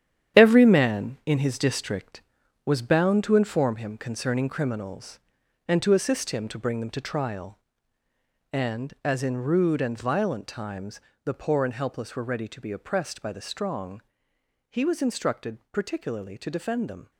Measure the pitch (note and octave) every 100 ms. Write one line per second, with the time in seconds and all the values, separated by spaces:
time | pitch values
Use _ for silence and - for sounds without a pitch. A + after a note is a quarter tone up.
0 | _ _ _ G3+ A3 A#3+ A#3+ E3+ B2 G#2
1 | A2 C3+ - D3 C#3 B2 C#3 - - G2
2 | - - _ _ _ _ - C#3 A#2+ D#3+
3 | F#3 G#3 G3+ G#3+ G3+ E3 C3 A2+ G#2+ G#2+
4 | B2 A2 C3 B2 C3+ - C#3 G#2+ G2 F#2+
5 | - - _ _ _ _ - F3 G3+ F#3+
6 | - C4 - A#2 A2 A#2 A#2+ A#2 A2+ C3+
7 | - D#3 C3 G2 F#2 - _ _ _ _
8 | _ _ _ _ _ C#3 B2 A2+ C#3 -
9 | D3 C3 C3+ B2 B2+ F3 F3 D3+ B2 A#2
10 | A#2 E3 G#3+ A2 - - G#2+ G2 G2 -
11 | _ _ - C3+ - D3 C3 A2+ C3+ -
12 | A2+ - A#2+ A#2+ A2 - A2 G2 - G3
13 | D#3+ - G#2+ G2+ - - G3+ C3 F#2 G2+
14 | _ _ _ _ _ _ _ A#3 D4 E4+
15 | C4 - D#3 A#2 A#2+ A2 _ - - E4
16 | - A2 G2 G2 - E3 - A#3+ F#3 F#2
17 | G#2+